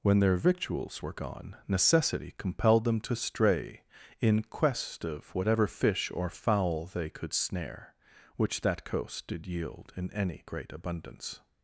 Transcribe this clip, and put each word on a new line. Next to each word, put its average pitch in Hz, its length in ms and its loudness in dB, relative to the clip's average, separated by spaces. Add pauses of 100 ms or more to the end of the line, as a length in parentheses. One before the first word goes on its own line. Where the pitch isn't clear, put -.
When 101 180 6
their 98 160 6
victuals - 680 0
were 76 100 -6
gone, - 460 -10 (100)
necessity 92 720 2
compelled 113 480 4
them 113 160 0
to 120 140 -2
stray 82 680 0 (360)
in 110 240 4
quest - 600 -2
of 78 320 -8
whatever 107 320 2
fish - 420 0
or 87 200 -2
fowl 90 560 0
they 85 240 -4
could - 240 -8
snare, - 640 -6 (420)
which - 240 -2
that 92 240 0
coast - 420 -6
did 82 180 -6
yield 87 520 -6
in 92 140 -4
any 95 340 -4
great - 260 -8
abundance. - 680 -8 (220)